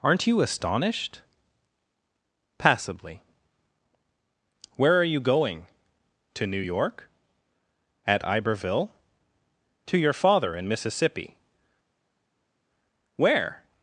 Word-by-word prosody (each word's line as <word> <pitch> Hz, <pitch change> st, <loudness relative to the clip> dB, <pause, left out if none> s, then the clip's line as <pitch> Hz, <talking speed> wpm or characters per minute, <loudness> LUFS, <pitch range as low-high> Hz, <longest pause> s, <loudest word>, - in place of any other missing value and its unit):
"Aren't 180 Hz, +8 st, +3 dB
you 235 Hz, -2 st, +4 dB
astonished?" 225 Hz, +3 st, -2 dB, 1.4 s
"Passably. -, -, +1 dB, 1.5 s
Where 180 Hz, -, +5 dB
are 175 Hz, -, +5 dB
you 160 Hz, -4 st, 0 dB
going? 125 Hz, -, 0 dB, 0.7 s
to 110 Hz, -, -4 dB
New 95 Hz, 0 st, -4 dB
York? 90 Hz, -2 st, -4 dB, 1.0 s
at 100 Hz, 0 st, +2 dB
Iberville? 110 Hz, -2 st, -1 dB, 0.9 s
to 185 Hz, -, +1 dB
your 150 Hz, -4 st, +3 dB
father 185 Hz, -, +3 dB
in 90 Hz, +2 st, -7 dB
Mississippi? 110 Hz, +8 st, -3 dB, 1.8 s
where?" -, -, +2 dB
130 Hz, 80 wpm, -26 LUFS, -, 1.8 s, Where